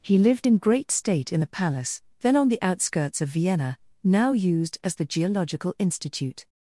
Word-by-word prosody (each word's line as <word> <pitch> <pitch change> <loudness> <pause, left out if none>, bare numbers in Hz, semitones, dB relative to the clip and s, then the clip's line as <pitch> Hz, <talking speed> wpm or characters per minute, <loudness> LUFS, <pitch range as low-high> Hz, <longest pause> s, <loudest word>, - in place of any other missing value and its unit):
He 195 -1 +4
lived 240 +6 +4
in 235 -4 +6
great 230 +8 +1
state 165 - 0
in 165 - +1
the 155 - +1
palace, 140 -8 -3 0.2
then 250 +3 +4
on 280 -2 +4
the 230 - 0
outskirts 175 -5 0
of 155 - -2
Vienna, 165 -4 -1 0.3
now 210 +8 +4
used 170 -7 0
as 185 -3 -2
the 165 - -3
Geological 175 +1 -2
Institute. 150 -8 -4
180 Hz, 180 wpm, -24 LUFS, 155-215 Hz, 0.3 s, in